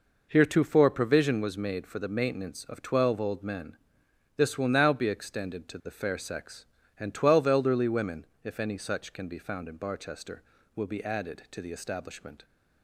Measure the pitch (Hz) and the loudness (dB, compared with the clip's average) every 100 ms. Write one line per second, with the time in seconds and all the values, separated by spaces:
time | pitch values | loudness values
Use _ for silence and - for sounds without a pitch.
0 | _ _ _ 156 151 165 143 156 143 - | _ _ _ 4 6 4 6 6 6 4
1 | 117 151 143 113 104 95 101 92 - 104 | 4 4 4 0 -2 -4 -4 -4 -6 -8
2 | 98 107 127 101 92 73 - - - 131 | -4 -2 -2 -4 -10 -12 -14 -14 -2 2
3 | 127 107 104 98 101 98 80 - _ _ | 2 2 -2 -4 -6 -8 -10 -18 _ _
4 | _ _ _ - 143 - 127 131 151 131 | _ _ _ 0 0 2 2 4 4 4
5 | 117 98 - 113 95 87 85 87 87 - | -2 -2 -8 -8 -8 -10 -12 -14 -14 -6
6 | 104 90 - 80 - - _ _ _ _ | -4 -4 -6 -10 -10 -20 _ _ _ _
7 | 104 - 143 160 139 135 131 127 120 117 | -10 2 6 6 6 2 4 2 2 0
8 | 101 80 - _ 110 - 107 101 - 98 | -2 -6 -14 _ -10 -6 -6 -6 -6 -6
9 | - - 92 82 - 95 82 80 98 95 | -6 -12 -10 -10 -8 -8 -10 -8 -8 -8
10 | - 76 - - _ _ _ - 98 101 | -10 -12 -12 -14 _ _ _ -8 -6 -6
11 | 107 110 85 73 - - 87 82 - 92 | -4 -6 -6 -12 -14 -12 -10 -10 -8 -8
12 | 82 - 80 76 _ _ _ _ | -10 -16 -18 -20 _ _ _ _